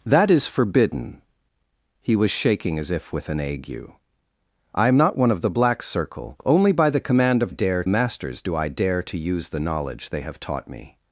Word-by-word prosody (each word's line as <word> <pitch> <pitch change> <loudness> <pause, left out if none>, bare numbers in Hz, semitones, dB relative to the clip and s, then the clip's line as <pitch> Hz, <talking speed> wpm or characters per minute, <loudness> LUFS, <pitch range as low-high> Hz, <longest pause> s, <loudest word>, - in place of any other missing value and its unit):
'That 205 -1 +5
is 155 -6 +5
forbidden!' 100 - 0 0.8
He 115 - +1
was 105 -1 +2
shaking 90 -6 0
as 75 - -6
if - - -5
with - - -6
an 75 -1 -3
ague. 70 -2 -8 0.8
'I 105 +5 +3
am 130 +1 +5
not 155 +2 +4
one 125 -2 +4
of 105 -7 0
the - - +1
Black 120 0 +1
Circle. - - -6
Only 190 +8 +5
by 160 -4 +4
the 145 -1 +1
command 125 -2 +3
of - - -3
dare 90 -1 -1
masters 115 +4 -1
do 90 - -4
I 80 -1 -1
dare 90 +5 -1
to 90 - -7
use 85 0 -4
the 80 - -6
knowledge 75 -2 -5
they - - -5
have - - -10
taught - - -7
me.' - - -16
105 Hz, 200 wpm, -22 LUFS, 80-125 Hz, 0.8 s, That